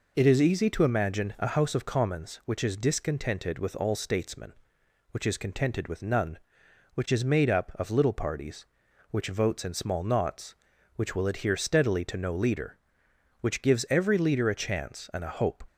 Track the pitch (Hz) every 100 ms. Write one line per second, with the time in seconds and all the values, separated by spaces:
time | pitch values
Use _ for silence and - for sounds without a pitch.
0 | _ - 135 131 151 180 220 - 151 117
1 | 98 101 101 - - 151 151 127 - 135
2 | 110 87 82 - - 113 117 98 123 -
3 | - 147 - 95 90 78 95 - 107 107
4 | - 98 80 - 55 - _ _ _ _
5 | _ - 110 95 101 - 135 110 85 82
6 | 101 120 80 80 _ _ - _ _ -
7 | 123 120 127 151 135 92 - - 90 113
8 | 143 - 78 76 76 - - _ _ _
9 | _ 110 - 98 110 110 92 82 101 90
10 | 95 120 85 - - _ _ _ _ -
11 | 110 92 95 98 107 95 - 160 127 92
12 | 87 95 92 87 120 92 - - _ _
13 | _ _ _ _ 117 - 135 120 - 147
14 | 190 202 160 135 113 101 - 90 67 -
15 | - 90 82 - 117 - -